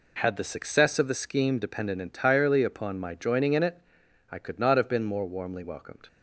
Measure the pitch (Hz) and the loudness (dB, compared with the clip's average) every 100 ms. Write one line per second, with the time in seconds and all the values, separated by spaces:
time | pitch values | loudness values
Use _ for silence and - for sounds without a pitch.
0 | _ - 117 101 - - - - 151 - | _ -2 -2 0 -6 -8 0 2 4 4
1 | 135 127 - 139 135 127 104 - 104 95 | 0 -2 -2 0 2 0 -4 -4 -4 -4
2 | 87 - 131 135 147 139 117 - 104 95 | -6 0 4 4 4 4 2 -2 -6 -6
3 | 90 85 117 123 143 151 170 170 _ _ | -8 -4 -2 0 2 2 0 -4 _ _
4 | _ _ _ 92 - 92 123 131 120 120 | _ _ _ -12 -12 0 4 4 2 0
5 | 107 101 92 92 92 90 85 76 - - | 0 -2 -4 -6 -8 -8 -8 -12 -14 -20
6 | - _ | -20 _